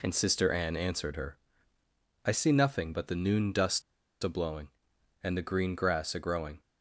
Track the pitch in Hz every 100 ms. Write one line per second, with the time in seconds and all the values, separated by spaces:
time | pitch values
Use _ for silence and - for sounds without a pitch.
0 | 101 - 98 - 92 87 82 80 90 80
1 | 76 71 71 - _ _ _ _ _ _
2 | _ _ - 120 160 143 139 - 82 80
3 | - 87 92 107 104 98 92 - _ _
4 | _ _ 95 82 82 78 76 _ _ _
5 | _ _ 95 90 85 95 92 90 95 80
6 | 80 87 85 85 76 78 _ _